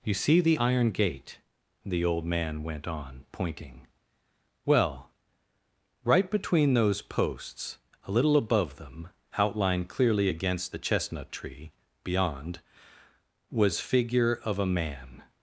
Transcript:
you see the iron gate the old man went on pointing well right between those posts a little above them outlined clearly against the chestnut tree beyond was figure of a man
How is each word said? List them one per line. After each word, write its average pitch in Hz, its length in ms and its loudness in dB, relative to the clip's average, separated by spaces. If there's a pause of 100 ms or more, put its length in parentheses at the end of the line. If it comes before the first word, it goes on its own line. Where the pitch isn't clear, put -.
you 107 100 0
see 160 280 4
the 156 180 2
iron 120 340 2
gate 90 480 -2 (460)
the 90 200 0
old 82 200 0
man 80 380 -2
went 80 240 -6
on 69 460 -8
pointing 76 540 -8 (760)
well 87 460 2 (960)
right 165 260 4
between 156 420 2
those 107 280 2
posts - 800 -4 (260)
a 98 60 -10
little 147 260 2
above 104 400 2
them 78 320 -12 (280)
outlined 98 520 0
clearly 104 400 2
against 90 480 -2
the 82 60 -10
chestnut 78 540 -2
tree 73 400 -12 (320)
beyond 87 560 -2 (880)
was 104 300 2
figure 120 540 2 (100)
of 101 140 0
a 98 80 2
man 82 580 -4 (180)